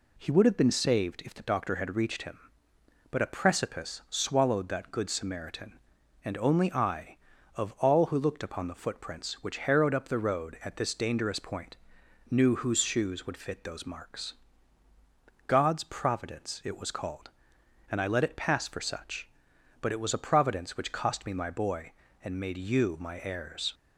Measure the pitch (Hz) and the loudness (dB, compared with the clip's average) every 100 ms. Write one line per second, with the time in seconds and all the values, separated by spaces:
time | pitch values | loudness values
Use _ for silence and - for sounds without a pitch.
0 | _ _ - 147 233 190 131 - 139 117 | _ _ 4 6 6 6 4 4 4 4
1 | 90 - - - - 98 - 92 95 101 | 2 -4 -16 -10 -2 -2 0 -2 -2 0
2 | 113 - - - - _ _ _ _ _ | 0 -2 -10 -14 -20 _ _ _ _ _
3 | _ 127 110 - 190 185 - - 80 - | _ -2 -2 4 4 4 -2 -6 -10 -12
4 | _ - - 135 131 104 92 92 - - | _ -4 2 4 4 2 -2 -6 -4 -6
5 | 98 - 98 90 80 - 104 - _ _ | -4 -4 -4 -6 -8 -12 -14 -18 _ _
6 | _ _ 107 98 123 165 185 131 107 80 | _ _ -8 0 2 4 2 2 0 -2
7 | 82 - _ - _ - 101 - 131 151 | -10 -20 _ -20 _ -6 -4 2 6 6
8 | 165 147 147 - - - 87 85 117 - | 4 2 0 -2 -8 -6 -6 -4 -6 -6
9 | - 82 - - 101 - - 143 151 135 | -12 -10 -10 -8 -8 -4 4 4 4 2
10 | - 123 107 90 82 - 98 - 113 - | -2 0 0 0 -4 -10 -12 -4 -4 -2
11 | 113 117 107 98 - 92 - - - - | 0 2 0 -2 -6 -8 -8 -20 -20 -20
12 | - _ - 123 131 113 127 113 - 117 | -20 _ -2 4 6 4 2 0 2 0
13 | 101 90 - 92 - 92 - 82 87 82 | 0 -4 -8 -10 -10 -10 -10 -10 -10 -10
14 | - - - - _ _ _ _ _ _ | -12 -12 -12 -12 _ _ _ _ _ _
15 | _ _ _ _ - 131 147 160 - - | _ _ _ _ 2 4 4 0 -6 -2
16 | 135 120 - - - - - - 92 - | -2 -2 -6 -12 -10 -8 -8 -6 -8 -6
17 | 90 73 - _ _ _ _ _ _ 101 | -8 -8 -18 _ _ _ _ _ _ -2
18 | 98 113 156 - - 143 - - - - | 2 2 0 -2 -2 0 -2 -8 -6 -8
19 | - - - _ _ _ _ _ 113 110 | -10 -12 -14 _ _ _ _ _ -4 -2
20 | 113 131 - 151 131 95 87 - - - | -2 -4 4 4 4 -2 -6 -8 -8 -2
21 | 113 - 104 95 85 85 104 85 - _ | -2 -2 -6 -4 -4 -2 -2 -2 -8 _
22 | _ _ 101 92 95 90 95 127 107 80 | _ _ -8 -4 -4 -6 0 2 2 0
23 | 85 87 98 90 73 - - - _ | -8 -8 -6 -8 -8 -6 -6 -8 _